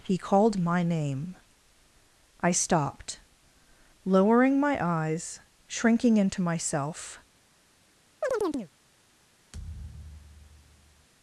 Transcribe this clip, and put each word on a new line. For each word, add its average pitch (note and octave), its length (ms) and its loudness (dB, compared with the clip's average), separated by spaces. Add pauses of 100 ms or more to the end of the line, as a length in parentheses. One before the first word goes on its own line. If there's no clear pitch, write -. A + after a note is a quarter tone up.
He F#3+ 140 -2
called G#3 400 2
my F3 240 0
name. D#3+ 560 -4 (1040)
"I F3 120 2
stopped, - 680 -2 (840)
lowering A#3 560 4
my C#4+ 240 0
eyes, D#3+ 580 -4 (260)
shrinking A#3 500 2
into G3 240 0
myself. E3 800 -6 (4000)